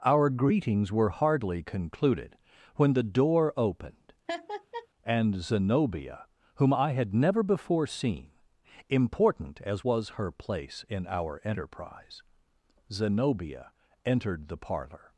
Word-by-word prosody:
Our 145 -1 +6
greetings 120 - +2
were 110 -1 +3
hardly 130 - +1
concluded 85 0 -2 0.4
when 145 -2 +5
the 125 -1 +3
door 150 - +3
opened, - - -4 0.9
and 110 -4 +1
Zenobia 100 - 0 0.3
whom 140 -1 +5
I 140 +2 +2
had 125 -6 -1
never 190 - +4
before 175 -6 +1
seen, 90 - -4 0.6
important 135 - +2
as 100 +3 -5
was 115 -4 0
her - - -5
place - - -8
in 95 -4 -6
our 85 -2 -5
enterprise 105 -3 -9 0.7
Zenobia 105 - -1 0.3
entered 100 -12 -1
the - - -9
parlor. - - -8
115 Hz, 115 wpm, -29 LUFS, 95-140 Hz, 0.9 s, Our